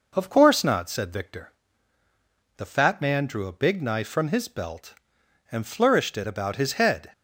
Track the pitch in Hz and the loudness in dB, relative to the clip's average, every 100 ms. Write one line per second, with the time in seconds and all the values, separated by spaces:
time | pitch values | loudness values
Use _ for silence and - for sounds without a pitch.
0 | _ - 185 277 294 - 151 98 87 - | _ -6 0 8 8 6 0 0 -2 -6
1 | 95 98 - 90 - _ _ _ _ _ | -6 -6 -10 -16 -18 _ _ _ _ _
2 | _ _ _ _ _ _ - - 147 - | _ _ _ _ _ _ -4 2 2 2
3 | 143 143 139 110 95 90 151 196 127 110 | -2 -2 -2 -6 -8 -2 -2 0 -4 -4
4 | 107 - 156 226 - - 85 80 - _ | -2 -2 -2 -4 -4 -10 -10 -10 -18 _
5 | _ _ _ _ _ 113 110 - 247 214 | _ _ _ _ _ -8 -8 0 2 2
6 | - - 104 101 98 117 139 - 226 85 | 0 -6 -8 -6 -6 -2 -4 0 0 0
7 | - _ | -10 _